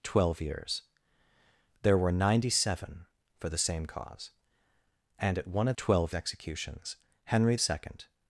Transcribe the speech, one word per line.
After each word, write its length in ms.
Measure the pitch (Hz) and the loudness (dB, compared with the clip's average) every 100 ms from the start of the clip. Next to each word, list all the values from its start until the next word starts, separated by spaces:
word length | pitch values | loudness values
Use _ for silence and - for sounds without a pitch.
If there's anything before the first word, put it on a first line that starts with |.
twelve 380 | - 107 85 82 | 2 4 4 2
years, 420 | 78 73 - - _ _ _ _ _ _ _ _ _ _ | -4 -6 -6 -8 _ _ _ _ _ _ _ _ _ _
there 140 | 104 95 | 4 4
were 140 | 90 | 4
ninety 380 | 90 98 113 123 | 4 4 4 2
seven 560 | - 107 90 - 80 82 _ _ _ | 0 0 -2 -6 -14 -18 _ _ _
for 100 | 85 | -6
the 80 | 80 | -2
same 280 | - 82 | -2 -2
cause, 460 | 78 - - - - _ _ _ _ _ _ _ _ _ | -6 -8 -12 -14 -18 _ _ _ _ _ _ _ _ _
and 180 | 101 92 | 0 0
at 100 | - | -2
one 200 | 98 120 | 0 0
of 80 | 120 | 0
twelve 380 | - 95 85 | 2 2 2
executions 800 | 85 - - - 78 - - - - _ _ - | -2 -6 -10 -10 -8 -10 -10 -14 -16 _ _ -2
Henry 300 | 113 113 120 | 2 4 2
Second. 480 | - 76 - - - _ | 0 -2 -8 -16 -20 _